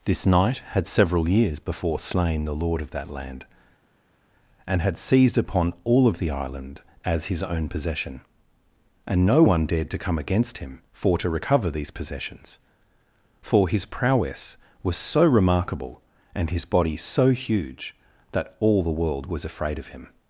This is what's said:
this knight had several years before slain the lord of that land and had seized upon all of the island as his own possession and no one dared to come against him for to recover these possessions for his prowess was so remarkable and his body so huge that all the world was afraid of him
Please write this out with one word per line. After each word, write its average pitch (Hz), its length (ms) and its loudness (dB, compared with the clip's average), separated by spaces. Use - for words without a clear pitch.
this 92 200 0
knight 95 460 4
had 92 160 0
several 85 420 2
years 95 300 2
before 82 400 -4
slain 82 460 0
the 76 100 -4
lord 82 260 -2
of 76 80 -8
that 71 200 -8
land 67 360 -12
and 90 160 0
had 123 160 0
seized 131 400 4
upon 87 360 0
all 123 240 4
of 90 100 0
the 78 140 -2
island 67 500 -8
as 82 220 0
his 87 180 -2
own 82 240 -2
possession 76 540 -6
and 92 180 2
no 127 200 6
one 85 240 4
dared 80 240 -2
to - 80 -6
come 85 200 -2
against 95 400 -2
him 67 220 -12
for 87 260 0
to - 100 -2
recover 92 420 0
these 73 200 -6
possessions - 680 -10
for 98 260 2
his 95 160 0
prowess 123 720 -2
was 87 140 -2
so - 280 2
remarkable 90 760 2
and 85 140 -2
his 85 160 -2
body 82 320 2
so 131 360 2
huge 90 600 -4
that - 260 -4
all 107 240 4
the 82 160 -2
world 76 280 -2
was 85 180 -4
afraid 76 340 -6
of - 100 -12
him 64 200 -18